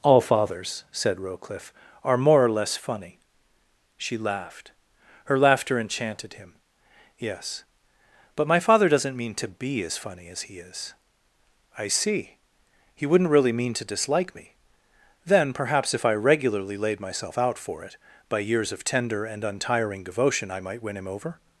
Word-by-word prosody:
"All 135 -4 +9
fathers," 105 -2 0
said 90 - -1
Rowcliffe, 95 -1 -10 0.3
"are 130 -1 +3
more 145 +1 +7
or 120 - +4
less 105 -2 0
funny." - - -8 0.8
She 120 - -4
laughed. 105 -2 -6 0.5
Her 135 - +2
laughter 135 -2 +5
enchanted 110 0 -5
him. - - -20 0.6
"Yes. - - -7 0.7
But 150 0 0
my 170 +2 +6
father 215 0 +7
doesn't 135 -3 +2
mean 115 -3 -6
to - - -4
be 125 +9 -5
as - - -4
funny 90 -4 -13
as 90 0 -7
he 95 -3 -16
is." 90 +1 -10 0.8
"I - - -5
see. - - 0 0.6
He 150 - -5
wouldn't 180 +3 +5
really 140 -5 +6
mean 120 0 -2
to - - -3
dislike - - -1
me. - - -21 0.7
Then, 165 -8 +4
perhaps, 140 +1 0
if - - -3
I 120 -2 +4
regularly 105 -5 +2
laid 105 0 -2
myself 95 +3 -7
out 125 -1 0
for - - -9
it, - - -16 0.3
by 110 - -1
years 110 0 -1
of - - -9
tender 115 -5 -1
and 110 -1 -10
untiring 105 -1 -2
devotion 100 +4 0
I 95 +1 -7
might 95 +6 -9
win 105 -2 -8
him 95 0 -10
over?" 105 - -9
115 Hz, 165 wpm, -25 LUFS, 100-135 Hz, 0.8 s, All